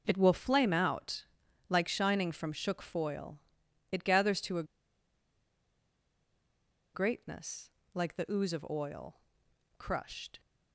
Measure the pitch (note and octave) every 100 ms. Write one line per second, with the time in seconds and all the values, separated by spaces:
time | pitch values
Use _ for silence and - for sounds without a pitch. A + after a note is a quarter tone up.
0 | - F#3+ F#3 F3 - C4+ A#3+ E3+ F3+ C3
1 | - - - _ _ _ _ F3+ E3+ -
2 | G3 G3+ F3 D#3 D#3 D3+ - F#3 - F3
3 | D#3 C#3+ D3 D3+ _ _ _ _ _ F3+
4 | - F#3+ G3+ F#3+ - F3 D#3 _ _ _
5 | _ _ _ _ _ _ _ _ _ _
6 | _ _ _ _ _ _ _ _ _ -
7 | G3 B3 - D#3+ - - - _ _ F3+
8 | E3+ - - G3+ G3 D#3+ D#3 D3+ C#3+ -
9 | - - _ _ _ _ _ _ - -
10 | - - - - _ _ _